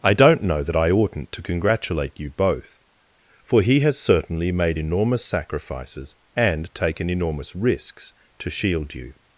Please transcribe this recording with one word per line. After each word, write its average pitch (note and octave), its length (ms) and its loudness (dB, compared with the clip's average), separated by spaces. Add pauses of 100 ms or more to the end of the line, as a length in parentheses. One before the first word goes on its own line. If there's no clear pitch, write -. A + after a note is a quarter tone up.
I - 100 4
don't D3+ 280 6
know D#2+ 220 0
that D#2+ 120 -4
I E2 140 2
oughtn't F#2+ 440 0
to - 80 -12
congratulate F2 760 -2
you D2 120 -8
both, E2+ 480 -2 (640)
for A#2 180 4
he B2+ 200 4
has C#3+ 180 0
certainly E2+ 520 2
made E2+ 280 0
enormous G2 480 -2
sacrifices, C#2 920 -8 (200)
and F#2 360 0
taken E2+ 380 -2
enormous D#2+ 440 -4
risks - 580 -4 (260)
to - 100 -10
shield E2 460 -2
you." B1+ 200 -14 (220)